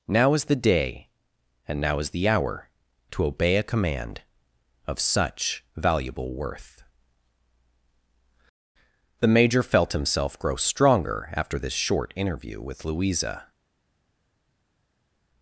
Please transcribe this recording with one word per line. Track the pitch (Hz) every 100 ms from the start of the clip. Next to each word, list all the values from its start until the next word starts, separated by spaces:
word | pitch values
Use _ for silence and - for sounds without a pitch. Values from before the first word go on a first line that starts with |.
| -
Now | 104 131
is | 151
the | -
day | 139 113 85 65 57 - _ _ _ _ _ -
and | 73
now | 73 73
is | 78
the | 87 98
hour | 107 65 50 - _ _ _ _
to | -
obey | 78 69 87
a | 98
command | - 113 90 67 57 52 _ _ _ _ _ _ -
of | 71
such | - 107 80 - - - _ -
valuable | 87 80 65 65 64
worth." | 65 69 - - - - _ _ _ _ _ _ _ _ _ _ _ _ _ _ _ _ _ _ _ _ _ _ _
The | 110
Major | 113 120 127
felt | - 95 85
himself | 80 71 - 71 -
grow | -
stronger | 65 - - 139 117 73 53 -
after | - 76 71
this | 65
short | - - 92 60
interview | - 98 82 57 53
with | 65 67
Louisa. | 80 80 98 87 57 50 - _ _ _ _ _ _ _ _ _ _ _ _ _ _ _ _ _ _ _